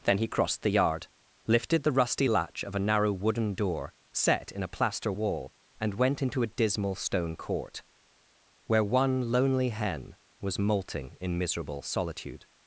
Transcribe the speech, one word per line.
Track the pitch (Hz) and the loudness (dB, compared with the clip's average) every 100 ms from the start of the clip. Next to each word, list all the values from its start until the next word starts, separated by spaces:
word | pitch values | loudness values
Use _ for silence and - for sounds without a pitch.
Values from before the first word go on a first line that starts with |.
Then | - 101 | 0 0
he | 110 | 0
crossed | - 90 - | 0 0 0
the | 107 | 2
yard, | 98 87 80 - _ _ _ - | 4 2 0 -8 _ _ _ 0
lifted | 117 - 160 | 0 2 2
the | 151 | 2
rusty | 131 123 - 131 | 2 2 2 2
latch | 104 82 - | 2 0 -6
of | - 98 | -4 0
a | |
narrow | 101 107 104 | 2 2 2
wooden | 95 104 113 107 | 2 0 2 -2
door | 98 101 78 69 _ _ | 0 0 -2 -6 _ _
set | - - 127 - | -2 0 0 -2
in | 101 | -6
a | 92 | -6
plaster | - 113 - 110 | -2 -2 0 -4
wall, | 98 107 80 65 _ _ - | 0 0 -2 -6 _ _ -4
and | 107 | -4
went | 98 127 139 | 0 0 2
into | 131 131 | -2 0
a | 117 | -2
dismal | - 110 - 98 95 | 0 0 0 -2 -4
stone | - 95 85 80 | -2 -2 -2 -4
court, | - 90 64 - _ _ _ _ _ _ _ _ - | -4 -4 -4 -12 _ _ _ _ _ _ _ _ 0
where | 110 | 2
one | 104 123 135 131 120 | 4 4 4 2 2
lonely | 120 135 131 127 | 2 4 2 0
hen | 107 104 78 50 87 _ _ | 0 -2 -2 -8 -18 _ _
was | 98 - | -4 0
moulting | 104 104 92 76 65 - | 2 2 -2 -6 -8 -6
in | 90 87 | -2 0
miserable | 90 - 76 71 | -2 -4 -6 -6
solitude. | - 110 85 - - 73 - _ | -4 -4 -4 -6 -10 -12 -16 _